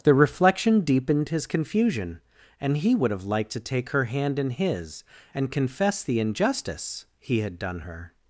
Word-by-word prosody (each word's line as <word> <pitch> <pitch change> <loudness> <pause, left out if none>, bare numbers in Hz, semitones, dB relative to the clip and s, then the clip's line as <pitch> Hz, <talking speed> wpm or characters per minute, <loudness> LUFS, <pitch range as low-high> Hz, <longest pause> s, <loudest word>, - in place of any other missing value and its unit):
The 150 - +8
reflection 190 - +5
deepened 145 -1 +1
his 160 -2 -2
confusion, 160 - -1 0.4
and 140 +1 0
he 225 +11 +3
would 170 - +1
have 95 -2 -5
liked 105 +2 -2
to 120 - -5
take 125 +2 -4
her 140 -2 +2
hand 140 +3 -2
in 135 -2 0
his 120 - -4 0.3
and 135 -1 -2
confess 150 +10 0
the 120 -4 0
injustice 110 - -2
he 120 -6 -1
had 100 -5 -6
done 90 -3 -6
her. 85 0 -14
135 Hz, 175 wpm, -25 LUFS, 110-160 Hz, 0.4 s, The